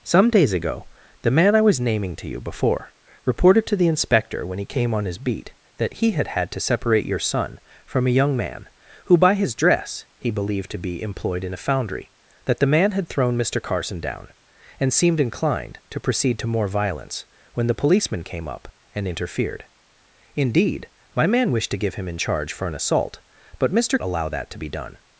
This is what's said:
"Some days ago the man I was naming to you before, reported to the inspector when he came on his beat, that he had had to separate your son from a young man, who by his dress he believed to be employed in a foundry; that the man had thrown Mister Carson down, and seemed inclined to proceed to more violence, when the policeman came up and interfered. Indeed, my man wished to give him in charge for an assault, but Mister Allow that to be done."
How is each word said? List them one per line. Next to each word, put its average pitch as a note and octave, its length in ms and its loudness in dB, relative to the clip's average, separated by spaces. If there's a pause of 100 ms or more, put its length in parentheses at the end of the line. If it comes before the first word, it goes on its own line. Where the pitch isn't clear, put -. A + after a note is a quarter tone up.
"Some G#3 280 4
days E3 200 4
ago D#2+ 360 -2 (340)
the A#2+ 80 2
man E3+ 240 4
I A3 80 4
was G3+ 180 4
naming G#2+ 360 0
to - 120 -10
you B1+ 140 -6
before, - 500 -2 (320)
reported F#3+ 440 4
to - 80 0
the F3+ 100 2
inspector A2+ 600 0
when F#2 100 -6
he G2 80 -6
came A#2+ 300 -2
on G#2 100 -2
his F2+ 140 -4
beat, A#2+ 340 -4 (240)
that - 240 -4
he A3+ 100 4
had E3 180 -2
had F2+ 240 -2
to - 60 -6
separate A2+ 460 2
your F#2+ 140 -2
son - 400 -4 (260)
from B2+ 220 0
a B2 100 4
young C#3 180 2
man, G#2 320 -6 (380)
who F3 120 6
by F3+ 180 4
his F#3+ 180 -2
dress - 540 0 (100)
he A#2+ 140 -2
believed G2+ 400 -2
to F#2+ 80 -8
be F2+ 240 -6
employed G2 400 -4
in F#2 100 -6
a - 100 -12
foundry; B2 480 -2 (340)
that - 140 0
the C3+ 60 4
man E3 280 4
had F#3 160 -4
thrown B2 280 0
Mister A#2+ 220 -2
Carson F2+ 400 -4
down, A1 340 -8 (460)
and C3+ 120 2
seemed E3+ 280 4
inclined A2+ 580 -2 (140)
to - 80 -6
proceed B2 400 0
to - 80 -4
more A2+ 200 0
violence, F#2 600 -4 (260)
when A#2 140 0
the A#2 80 2
policeman D3 480 2
came E2 240 -8
up - 260 -12 (220)
and G2+ 120 -4
interfered. F2 580 -4 (680)
Indeed, C3+ 560 0 (240)
my B2+ 140 2
man A#3 240 2
wished A#2 180 0
to G2+ 140 -2
give G2 100 0
him F#2+ 140 -6
in E2+ 100 -6
charge D#2 360 -2
for G2 140 -6
an E2 60 -4
assault, - 480 -2 (380)
but C3 120 2
Mister A#3+ 300 0
Allow E2+ 260 -2
that C#2+ 220 -6
to - 80 -16
be D#2 100 -8
done." B1+ 300 -10 (220)